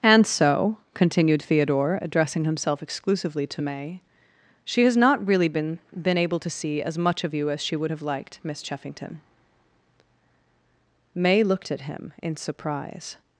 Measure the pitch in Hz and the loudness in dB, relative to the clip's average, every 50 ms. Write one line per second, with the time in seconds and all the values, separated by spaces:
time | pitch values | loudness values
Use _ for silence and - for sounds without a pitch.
0 | - 220 220 220 214 - - - 156 143 143 - - 208 220 - _ _ _ - | 8 8 8 8 8 6 4 4 4 4 4 4 0 -2 -2 -6 _ _ _ 2
1 | 185 170 - 180 165 156 156 147 - - 160 151 147 151 143 135 139 151 185 - | 2 2 4 2 4 4 2 2 2 2 2 2 2 2 0 0 0 0 -2 -4
2 | - 165 - 165 160 151 - 165 156 156 156 151 - 160 147 - 156 - - - | -6 -2 0 0 0 2 -2 -2 -2 -2 -2 -2 -2 -4 -4 -4 -6 -12 -12 -6
3 | - 196 202 190 - 165 147 151 143 143 - - 151 143 143 139 143 156 180 185 | -2 -2 -2 -2 -2 -6 -4 -4 -6 -6 -6 -6 -6 -6 -6 -8 -10 -12 -12 -14
4 | _ _ _ _ _ _ _ _ _ _ _ _ _ - - 240 240 254 233 240 | _ _ _ _ _ _ _ _ _ _ _ _ _ -4 2 4 4 4 6 6
5 | 240 262 285 - 202 190 196 185 175 165 151 156 151 156 165 - _ _ - 180 | 4 4 4 2 2 2 2 4 2 2 0 -2 -2 -2 -6 -8 _ _ -14 -4
6 | 156 185 180 175 175 165 170 165 - 170 - - - 151 147 147 - - 156 165 | -2 0 2 2 0 0 -2 -4 -4 -6 -8 -6 -6 -4 -4 -4 -4 -4 -4 0
7 | 170 175 170 - - 156 147 151 147 147 143 151 - - 165 151 156 156 160 151 | 0 0 0 0 -4 -4 -4 -2 -2 -2 -4 -4 -4 -6 -4 -4 -4 -4 -6 -6
8 | 151 147 143 135 - - - - - 160 156 - - - 143 139 - 143 147 - | -6 -6 -6 -6 -8 -14 -20 -12 -10 -10 -10 -10 -8 -10 -10 -8 -10 -14 -12 -12
9 | - - 165 151 _ _ _ _ _ _ _ _ _ _ _ _ _ _ _ _ | -12 -12 -12 -16 _ _ _ _ _ _ _ _ _ _ _ _ _ _ _ _
10 | _ _ _ _ _ _ _ _ _ _ _ _ _ _ _ _ _ _ _ _ | _ _ _ _ _ _ _ _ _ _ _ _ _ _ _ _ _ _ _ _
11 | _ _ _ 180 180 180 190 214 220 190 190 185 - - 147 135 139 147 - - | _ _ _ 0 2 4 4 4 4 2 0 -2 -2 -8 -8 -6 -6 -10 -10 -10
12 | - - - - - 165 160 - - - 147 - - 156 147 143 139 - - - | -12 -16 -16 -8 -8 -8 -6 -6 -8 -10 -10 -6 -6 -6 -6 -6 -8 -10 -14 -14
13 | - - - _ _ _ _ | -16 -16 -18 _ _ _ _